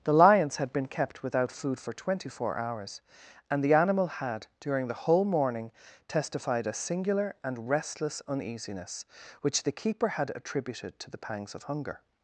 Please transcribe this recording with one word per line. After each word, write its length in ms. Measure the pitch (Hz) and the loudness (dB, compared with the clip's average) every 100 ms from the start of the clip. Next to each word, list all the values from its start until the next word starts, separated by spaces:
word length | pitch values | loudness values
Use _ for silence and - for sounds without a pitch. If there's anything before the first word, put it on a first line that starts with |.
The 100 | - | 6
lions 420 | 151 180 208 147 | 10 10 10 4
had 180 | - 135 | -2 -2
been 140 | 147 131 | -2 -4
kept 340 | - 135 - | -4 -4 -4
without 300 | 131 131 127 | -2 0 0
food 280 | - 143 131 | -2 -4 -4
for 140 | - | -6
twenty 340 | - - 190 135 | -6 -4 -4 -6
four 300 | - 117 - | -6 -4 -2
hours, 440 | 117 113 98 - _ - - - _ | -4 -6 -10 -14 _ -20 -20 -20 _
and 120 | 143 | 0
the 100 | 139 | 6
animal 320 | 151 180 196 180 | 6 6 2 0
had, 400 | - 131 110 - _ | -2 -6 -6 -10 _
during 280 | 147 135 127 | -4 -2 -2
the 80 | |
whole 300 | 120 - 170 | -2 4 4
morning, 460 | 202 170 131 117 113 _ - - - | 4 2 2 0 -8 _ -20 -20 -2
testified 580 | - - 139 - 120 | -2 -2 -6 -2 0
a 80 | 107 | 0
singular 600 | - - 175 190 202 202 - | -4 -4 -2 0 0 -2 -4
and 260 | 135 123 113 | -6 -6 -2
restless 540 | 147 - - 151 - - | -2 -2 -6 -6 -6 -6
uneasiness, 760 | 139 101 117 - 95 90 - - - - - | -4 -4 -8 -8 -10 -10 -12 -14 -20 -20 -4
which 220 | 147 - | -2 -2
the 80 | 147 | -4
keeper 380 | - 220 214 214 | -2 -4 -2 -2
had 220 | - 139 - | -2 -4 -6
attributed 600 | - 143 131 113 98 _ | -6 -6 -4 -10 -12 _
to 100 | - | -16
the 80 | 127 | -12
pangs 360 | - 104 101 | -10 -10 -10
of 100 | - | -12
hunger. 360 | - 147 127 - _ _ | -8 -6 -6 -10 _ _